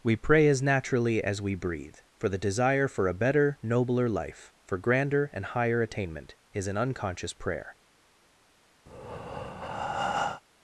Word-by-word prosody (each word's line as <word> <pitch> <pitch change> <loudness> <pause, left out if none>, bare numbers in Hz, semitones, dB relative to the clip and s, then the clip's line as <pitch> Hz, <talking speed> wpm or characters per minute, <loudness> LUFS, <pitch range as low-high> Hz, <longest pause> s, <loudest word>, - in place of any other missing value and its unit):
We 115 -2 +3
pray 150 +7 +6
as 135 -2 +4
naturally 130 -4 +2
as 100 +1 -2
we 100 -1 -2
breathe, 85 -6 -7 0.2
for - - -1
the 100 - -3
desire 125 +8 +2
for 95 - -1
a 90 - 0
better, 145 +8 +3
nobler 125 +1 +1
life, 100 - -6
for 95 - -4
grander 140 +7 +2
and 100 +1 -7
higher 120 0 +1
attainment, 90 -10 -7 0.2
is 100 -1 -4
an 100 - -4
unconscious 105 -5 -3
prayer. - - -7
115 Hz, 135 wpm, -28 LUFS, 100-135 Hz, 0.2 s, pray